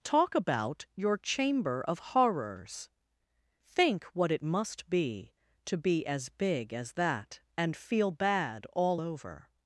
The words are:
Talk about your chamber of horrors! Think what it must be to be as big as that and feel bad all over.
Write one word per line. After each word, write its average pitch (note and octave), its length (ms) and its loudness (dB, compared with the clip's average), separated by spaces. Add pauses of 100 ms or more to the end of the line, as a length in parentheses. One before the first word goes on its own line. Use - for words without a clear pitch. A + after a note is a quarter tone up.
Talk D#4+ 320 4
about C#3 520 0 (100)
your G#3 220 0
chamber A#3+ 680 0
of E3+ 140 -2 (140)
horrors! C#3+ 760 0 (760)
Think D4 480 2
what E3+ 180 2
it D#3 100 0
must F3+ 480 -2
be B2 440 -2 (320)
to F#3 120 -2
be E3 280 2
as C#3 240 -4
big C#3 440 -2
as A#2+ 200 -8
that D3+ 480 -2 (160)
and E3 180 0
feel G#3 340 0
bad E3 640 0
all F3+ 300 0
over. D#3+ 500 -8 (160)